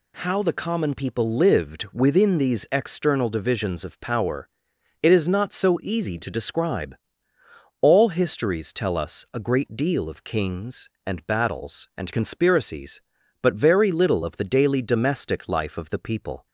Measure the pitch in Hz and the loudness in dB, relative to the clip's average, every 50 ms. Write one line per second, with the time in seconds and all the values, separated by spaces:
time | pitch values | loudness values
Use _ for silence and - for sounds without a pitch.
0 | _ _ _ - - 180 185 202 202 180 - - - 170 170 170 160 147 135 - | _ _ _ -8 -4 -2 -2 0 0 0 -2 -2 -4 -4 -2 0 0 -2 -2 -2
1 | 139 127 - 127 113 113 113 123 165 202 165 98 80 73 78 - - 98 - 107 | -4 -4 -2 0 -2 0 2 4 4 6 6 4 2 -2 -8 -10 -10 -10 -2 2
2 | 131 143 143 180 214 202 185 160 139 131 123 107 - - 135 139 - - - - | 2 4 6 4 4 4 2 2 2 0 0 -2 -2 -2 -4 -4 -4 -4 -8 -2
3 | - 151 143 135 123 113 104 110 95 120 123 107 110 98 90 82 95 87 - _ | 0 0 2 2 0 0 -2 -2 0 0 -2 0 -2 -4 -4 -4 -6 -10 -10 _
4 | - - 120 117 101 85 76 71 69 _ _ _ _ _ _ _ _ _ _ _ | -6 -4 -2 0 0 -2 -2 -6 -10 _ _ _ _ _ _ _ _ _ _ _
5 | - 165 185 175 147 165 190 202 208 - - - - 190 175 - - 180 220 226 | 4 6 6 6 4 2 0 0 0 -2 -2 0 2 2 2 0 -2 -4 -4 -4
6 | 185 107 87 85 - - 87 113 - - - 165 165 170 131 87 76 69 - _ | -4 -4 -6 -8 -8 -6 -6 -4 -4 -2 -2 -2 -2 -2 -2 -4 -6 -8 -12 _
7 | _ _ _ _ _ _ _ _ _ _ - - _ _ _ _ - 147 170 196 | _ _ _ _ _ _ _ _ _ _ -20 -20 _ _ _ _ 6 6 8 8
8 | 226 214 160 175 180 156 - - 123 104 90 80 80 - - - 113 98 87 82 | 6 4 2 0 0 0 0 -2 -2 -2 -2 -2 -4 -6 -6 -4 -2 -2 0 -2
9 | 76 - - - - _ - 120 98 117 123 135 139 _ 113 110 143 180 180 120 | -2 -2 -4 -6 -6 _ -10 -8 -2 0 0 0 0 _ -6 -4 -2 -2 -2 -2
10 | 85 78 80 - _ - - 110 98 92 90 90 104 123 - - - - _ _ | -2 -4 -8 -12 _ -4 -2 -2 -2 -2 -4 -6 -8 -8 -10 -10 -12 -12 _ _
11 | _ - 95 80 _ - 107 110 120 107 85 64 - - - - - _ _ - | _ -6 -6 -6 _ -4 -2 0 0 -2 -2 -6 -6 -6 -6 -8 -8 _ _ -10
12 | 95 90 - 120 110 - - _ 170 180 185 156 - - 82 73 69 - - - | -10 -4 -4 -2 -2 -2 -2 _ 2 2 4 2 0 -2 -6 -6 -10 -10 -12 -12
13 | _ _ _ _ _ _ _ _ - 127 98 104 127 156 175 196 214 202 170 160 | _ _ _ _ _ _ _ _ 0 0 2 4 4 4 6 6 4 2 2 2
14 | 180 170 127 85 78 85 - - 104 92 127 131 143 139 139 135 120 - 123 113 | 2 2 2 0 0 -4 -4 -6 -4 0 2 2 4 4 2 0 0 0 0 2
15 | 117 135 139 - - - 98 - - - 87 80 78 78 - - 80 - - 90 | 2 0 0 -2 -2 -2 -2 -4 -2 -4 -2 -2 -2 -4 -6 -8 -6 -4 -6 -6
16 | - - 113 107 _ 76 65 - _ _ | -4 -6 -6 -6 _ -8 -10 -10 _ _